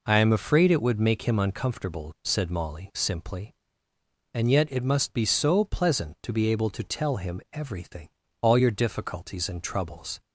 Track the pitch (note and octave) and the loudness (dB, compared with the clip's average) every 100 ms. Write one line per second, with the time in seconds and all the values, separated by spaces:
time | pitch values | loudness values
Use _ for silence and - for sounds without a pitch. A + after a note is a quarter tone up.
0 | - G#2+ A2 G#2+ - D3+ F3+ E3+ A#2 G#2+ | 4 4 6 4 4 4 6 4 2 2
1 | A2 A2+ - A2 G2 - B2+ - F#2+ D#2+ | 2 2 0 0 0 0 -4 -4 -6 -6
2 | D2+ - - - F2 E2+ D#2+ D#2 F#2+ - | -10 -10 -4 -2 -2 -2 -4 -8 -12 -6
3 | - F2 - F#2 G#2+ _ _ _ _ _ | -4 -4 -6 -10 -10 _ _ _ _ _
4 | _ _ _ A#2+ A#2 C#3 D3+ C3 B2+ C#3+ | _ _ _ -2 4 4 2 -2 0 0
5 | - B2 A2 - D3 F#3+ G#3+ - F3+ D3+ | 0 -2 0 2 2 2 0 0 0 0
6 | D2+ - - A2 A2 A2 A2 - G#2 - | -4 -8 -4 0 0 2 0 -2 -8 -4
7 | D3+ A#2 F2 F2+ - D3+ C#3 F#2+ - E2 | -2 -2 -4 -6 -8 -10 -6 -8 -8 -14
8 | D2+ _ _ _ A2+ B2 B2+ G2+ A#2 - | -16 _ _ _ 2 4 4 2 -2 -2
9 | - F#2+ - F#2 - F2 - G2 E2+ D2+ | -8 -10 -8 -8 -6 -6 -4 -4 -4 -8
10 | - - _ | -12 -14 _